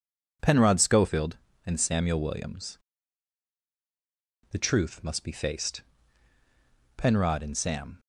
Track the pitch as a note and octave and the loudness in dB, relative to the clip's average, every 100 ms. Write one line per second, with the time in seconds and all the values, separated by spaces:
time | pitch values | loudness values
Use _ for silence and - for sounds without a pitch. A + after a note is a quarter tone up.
0 | _ _ _ _ - C#3+ A2 F#2 - A2 | _ _ _ _ 2 6 6 4 4 4
1 | F#2+ D#2+ D#2+ - _ _ - E2 - E2 | 4 0 -4 -8 _ _ -6 -4 0 0
2 | E2+ E2 D2+ - - F2+ - - _ _ | 0 0 -2 -6 -10 -12 -14 -16 _ _
3 | _ _ _ _ _ _ _ _ _ _ | _ _ _ _ _ _ _ _ _ _
4 | _ _ _ _ _ - - B2 D#2+ - | _ _ _ _ _ -6 0 2 0 -4
5 | D#2+ - - - D2 D2+ - - _ _ | -6 -6 -8 -6 -6 -4 -8 -10 _ _
6 | _ _ _ _ _ _ _ _ _ - | _ _ _ _ _ _ _ _ _ -2
7 | C3 G#2+ F2 D2+ D2 C#2+ - C#2+ D#2 F2+ | 2 2 2 0 -4 -6 -6 -6 -10 -16